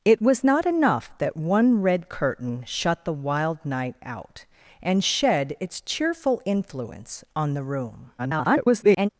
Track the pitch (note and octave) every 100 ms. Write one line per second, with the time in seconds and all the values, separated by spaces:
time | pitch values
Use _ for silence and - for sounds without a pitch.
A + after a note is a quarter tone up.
0 | - A3 A3 C4 C4+ C#4+ F4+ E4+ C#4 B2
1 | - - D#3 D#3+ D#3+ G3+ B3 A3+ F#3 F3+
2 | E3+ - C#3 - B2 A#2+ B2 - F3 E3+
3 | - D3+ C#3 D3 D#3 D#3+ C#3+ C3 B2+ -
4 | B2+ A2+ - - - _ _ _ F3 F#3+
5 | - - C#4 D#3+ C#3 D3 F3+ - - -
6 | D#4+ E4 C#4 B3 - G3+ - C3 A#2 -
7 | - - - D#3 D3+ C#3+ C3+ C#3 A#2+ G#2
8 | B2+ - - - - C#4 - A#3 G#3 F#3+
9 | G3+